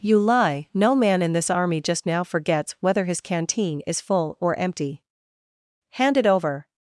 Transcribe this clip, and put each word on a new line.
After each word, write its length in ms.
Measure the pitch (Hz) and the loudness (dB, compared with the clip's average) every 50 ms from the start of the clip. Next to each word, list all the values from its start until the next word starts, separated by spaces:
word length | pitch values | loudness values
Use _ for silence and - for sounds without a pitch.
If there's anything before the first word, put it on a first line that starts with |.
| 208 | 2
"You 140 | 208 214 | 4 4
lie; 500 | 208 208 220 240 247 220 165 143 143 151 _ - | 4 4 4 2 4 2 2 0 -4 -8 _ -2
no 220 | 190 202 240 269 | 0 2 2 4
man 260 | 269 233 202 190 180 | 4 4 4 2 2
in 120 | 175 170 165 | 2 0 0
this 160 | 170 165 - | 0 0 0
Army 320 | 180 180 180 175 165 156 | -2 0 0 0 -2 -2
just 240 | 156 - 170 - _ | -2 -2 -4 -2 _
now 180 | 180 165 175 180 | -2 -2 -2 -4
forgets 500 | - - 170 151 - 165 151 147 - - _ | -4 -4 -4 -2 0 -2 -2 -2 -6 -10 _
whether 240 | - 185 190 214 185 | -2 0 0 0 -2
his 160 | 180 175 - | -2 -4 -6
canteen 640 | - - 185 170 165 - - 233 208 170 151 143 - | -6 -4 -4 -4 -2 -4 -2 -2 -2 -2 -4 -6 -6
is 140 | - 165 - | -6 -8 -8
full 380 | - - 202 180 160 156 - _ | -4 -2 0 0 0 -2 -4 _
or 160 | 180 175 160 | -2 -2 -2
empty. 460 | - 180 185 175 - 147 139 143 - _ _ _ _ _ _ _ _ _ _ _ _ _ _ _ _ _ _ | -2 -4 -6 -4 -4 -6 -6 -6 -10 _ _ _ _ _ _ _ _ _ _ _ _ _ _ _ _ _ _
Hand 260 | - - 254 277 277 | -4 0 0 2 2
it 100 | 269 220 | 4 4
over." 400 | 208 190 185 175 151 139 139 - _ _ _ | 4 2 2 2 -2 -4 -4 -10 _ _ _